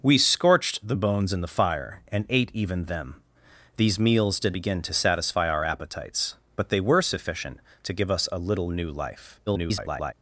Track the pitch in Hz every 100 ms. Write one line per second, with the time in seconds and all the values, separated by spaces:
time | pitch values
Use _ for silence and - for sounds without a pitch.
0 | 135 135 - - 175 180 - - 104 104
1 | 104 101 95 92 85 - 95 78 60 -
2 | - 104 104 127 123 113 101 90 82 85
3 | 65 - _ _ _ - - - 110 104
4 | 113 113 104 92 104 92 92 92 87 95
5 | 98 85 - 90 82 78 78 78 78 -
6 | - - - - _ - 101 98 98 175
7 | - - - 80 67 60 _ - - 92
8 | 95 92 - 92 87 101 87 85 82 71
9 | 67 50 - - - 98 85 104 - 73
10 | 73 -